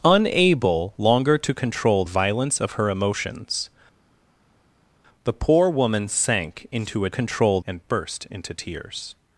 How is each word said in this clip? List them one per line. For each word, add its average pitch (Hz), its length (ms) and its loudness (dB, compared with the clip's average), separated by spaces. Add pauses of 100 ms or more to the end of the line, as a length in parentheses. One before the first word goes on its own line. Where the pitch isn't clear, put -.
Unable 165 920 4
longer 123 420 4
to - 140 -4
control 110 520 0
violence 101 540 -2
of 104 140 -4
her 104 180 0
emotions, - 800 -4 (1500)
the 117 100 -2
poor 170 340 4
woman 110 400 0
sank - 640 -2
into 110 340 -4
a 92 60 -2
control 107 560 0
and 92 220 -10
burst - 420 -6
into - 240 -12
tears. - 600 -12 (220)